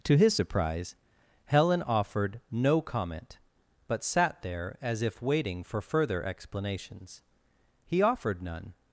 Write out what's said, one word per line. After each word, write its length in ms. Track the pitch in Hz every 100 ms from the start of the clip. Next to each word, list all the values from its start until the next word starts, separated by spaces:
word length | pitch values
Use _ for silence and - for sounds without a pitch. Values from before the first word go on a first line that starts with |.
To 120 | - 143
his 180 | 220
surprise 640 | - 87 101 80 82 90 - _ _ _ _
Helen 360 | - 147 170 180
offered 580 | - 110 101 104 101 110 _
no 320 | 117 135 160
comment, 580 | 156 120 90 80 - - _ _ _ _ -
but 160 | 117
sat 400 | - 175 175 -
there 340 | 90 87 87 -
as 200 | 127 110
if 200 | 113 -
waiting 420 | 123 156 120 90
for 180 | - 107
further 420 | - 156 143 90
explanations. 1000 | 95 90 - 101 101 95 - 95 92 - _ _ _ _ _ _
He 160 | _ 175
offered 400 | 208 254 110 90
none. 340 | 87 82 98 - _